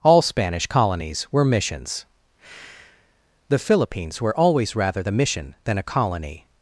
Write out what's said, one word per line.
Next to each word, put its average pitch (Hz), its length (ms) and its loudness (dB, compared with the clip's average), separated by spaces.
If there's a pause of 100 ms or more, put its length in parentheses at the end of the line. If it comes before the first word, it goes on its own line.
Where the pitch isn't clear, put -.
All 165 180 8
Spanish 87 460 -2
colonies 87 640 0
were 143 140 2
missions; 92 600 -2 (1400)
the 139 100 2
Philippines 120 640 -2
were 110 140 -2
always 156 400 2
rather 95 280 -2
the 98 100 -2
mission 95 520 -2
than 104 140 -2
a 95 40 -4
colony. 87 680 -4 (140)